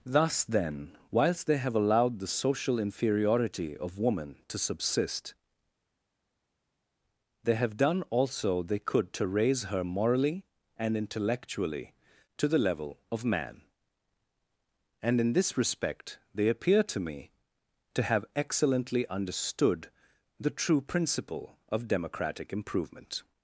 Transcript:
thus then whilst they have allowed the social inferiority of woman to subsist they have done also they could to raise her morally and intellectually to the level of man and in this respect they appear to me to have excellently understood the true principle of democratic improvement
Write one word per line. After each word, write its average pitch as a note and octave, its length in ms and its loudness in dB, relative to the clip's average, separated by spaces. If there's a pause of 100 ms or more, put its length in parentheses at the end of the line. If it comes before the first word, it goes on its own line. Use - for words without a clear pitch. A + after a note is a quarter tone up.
thus D3 380 2
then D2+ 540 -2 (140)
whilst D#3 360 2
they D3+ 120 2
have B2 180 -2
allowed A2 440 4
the F#2+ 80 -6
social C3 520 0
inferiority G#2 960 0
of F2 220 -8
woman F#2+ 380 -2 (120)
to A2 100 -8
subsist - 760 -4 (2000)
they A2+ 100 4
have A2 240 0
done E3 320 2
also A2 540 0
they G2+ 160 -2
could G#2 340 0
to G#2 140 -2
raise A#2 360 2
her F#2+ 200 -2
morally B2 640 0 (300)
and A2 200 0
intellectually G#2 960 -4 (440)
to D3+ 100 2
the D#3 100 4
level D#2 400 0 (140)
of A2+ 120 -4
man D2+ 380 -2 (1400)
and A#2+ 160 2
in A#2 140 2
this - 220 0
respect - 640 -4 (160)
they G#2 140 2
appear F#3 340 2
to - 160 -4
me D#2 320 -6 (640)
to C3 80 2
have A2 320 2
excellently B2+ 720 0
understood F#2+ 840 0 (500)
the C#3 100 0
true C#3+ 320 0
principle C3+ 840 -4
of A2+ 180 -2
democratic E2 680 -2
improvement - 680 -4 (220)